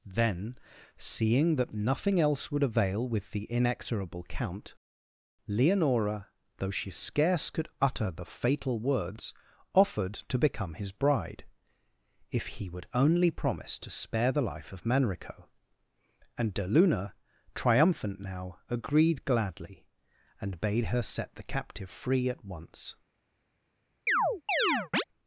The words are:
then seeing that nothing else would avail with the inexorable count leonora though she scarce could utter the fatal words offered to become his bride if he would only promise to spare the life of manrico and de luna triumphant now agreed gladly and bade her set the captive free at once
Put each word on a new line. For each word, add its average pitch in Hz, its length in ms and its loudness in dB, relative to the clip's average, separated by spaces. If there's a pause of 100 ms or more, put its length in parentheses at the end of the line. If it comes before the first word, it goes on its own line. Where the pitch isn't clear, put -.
then 104 520 -2 (400)
seeing 131 600 2
that 123 160 -2
nothing 131 460 0
else 151 320 0
would 143 120 2
avail 107 440 2
with 113 240 -2
the 104 140 -2
inexorable 117 800 -2
count - 520 -4 (720)
leonora 117 840 2 (280)
though 95 140 -2
she - 180 -4
scarce - 600 0
could - 200 -4 (100)
utter 127 300 0
the - 160 -8
fatal 127 540 -2
words 110 540 -2 (400)
offered 107 400 4
to - 240 -4
become 117 380 0
his 98 160 -6
bride 131 540 0 (880)
if - 160 -2
he 98 220 -8
would 90 240 -10
only 165 380 4
promise - 480 -4
to - 100 -8
spare 117 420 0
the 139 100 0
life 82 320 -6
of 92 120 -10
manrico 113 640 -2 (880)
and 113 180 -2
de 92 140 -4
luna 113 460 4 (400)
triumphant 123 680 2
now 92 400 -8 (100)
agreed 147 540 2
gladly 101 640 -2 (520)
and 98 220 -4
bade 107 240 2
her 120 180 0
set - 320 -2
the - 80 -14
captive - 460 -6
free 127 380 -2
at 123 160 -6
once 85 520 -10 (2250)